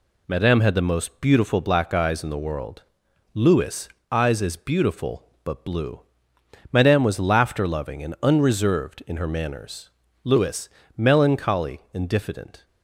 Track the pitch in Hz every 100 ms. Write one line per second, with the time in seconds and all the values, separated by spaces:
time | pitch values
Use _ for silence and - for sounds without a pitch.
0 | _ _ - 90 110 117 113 92 90 85
1 | - _ 135 135 104 98 82 87 82 90
2 | 82 80 80 73 78 73 55 - _ _
3 | _ _ _ 107 131 160 - - - _
4 | _ 117 120 113 95 82 - 170 127 -
5 | 64 60 _ _ - 73 95 85 69 -
6 | _ _ _ _ _ - - 123 131 143
7 | 120 98 92 110 120 - 92 80 73 71
8 | 76 80 127 151 139 101 101 87 67 -
9 | - 82 82 80 78 67 - - - _
10 | _ _ 127 131 87 - - _ _ -
11 | 117 151 143 139 - 95 76 67 _ 98
12 | 90 104 - 76 - - _ _